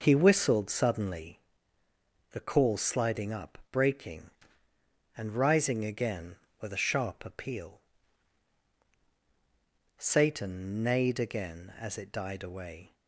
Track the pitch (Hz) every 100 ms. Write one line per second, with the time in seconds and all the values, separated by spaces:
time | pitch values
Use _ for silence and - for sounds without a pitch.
0 | - 139 185 190 - 110 98 - 123 113
1 | 98 85 80 85 _ _ _ _ _ _
2 | _ _ _ - - 151 127 104 - 131
3 | 117 110 104 110 82 - - 131 135 135
4 | - 80 85 _ - _ _ _ _ _
5 | _ - 110 110 135 160 139 113 107 104
6 | 120 92 85 92 _ _ 104 95 - 139
7 | 113 - 104 - - 117 85 - _ _
8 | _ _ _ _ _ _ _ _ _ _
9 | _ _ _ _ _ _ _ _ _ _
10 | - 151 151 151 98 92 95 104 117 127
11 | 127 123 113 110 90 82 92 - 113 110
12 | 98 107 95 95 95 92 90 82 92 _